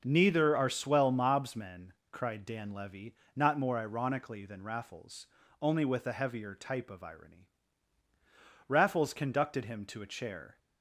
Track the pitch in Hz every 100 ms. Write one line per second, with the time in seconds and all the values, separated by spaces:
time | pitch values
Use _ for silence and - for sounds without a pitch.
0 | 123 156 196 165 151 147 131 - 139 147
1 | 135 127 127 139 131 113 98 90 92 _
2 | _ - 120 107 101 113 104 101 101 95
3 | 110 _ _ 131 147 147 131 117 110 113
4 | 127 131 - 107 98 98 101 113 - 82
5 | - - - _ _ _ 151 160 143 123
6 | 127 117 135 117 104 98 - 131 117 92
7 | 87 82 80 85 98 _ _ _ _ _
8 | _ _ _ _ - - - 143 196 175
9 | 147 - 143 135 143 139 110 110 101 110
10 | 101 - 120 90 57 _ _ _